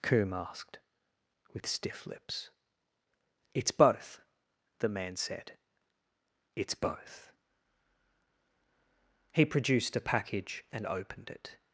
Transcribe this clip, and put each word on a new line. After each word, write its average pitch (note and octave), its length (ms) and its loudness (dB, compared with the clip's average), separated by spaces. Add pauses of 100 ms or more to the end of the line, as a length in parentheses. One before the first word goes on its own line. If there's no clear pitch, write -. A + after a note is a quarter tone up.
Coombe G#2 320 4
asked - 460 -8 (720)
with - 120 -10
stiff - 400 -4
lips. - 440 -10 (1040)
"It's - 180 0
both," - 500 6 (580)
the A2+ 100 2
man F#2 260 -4
said," - 420 -8 (960)
it's - 180 -4
both." - 580 -6 (2000)
He D#3 140 8
produced C3+ 500 2
a A#2 60 0
package - 680 -2
and G#2+ 140 -6
opened F#2+ 440 -6
it. - 280 -14 (160)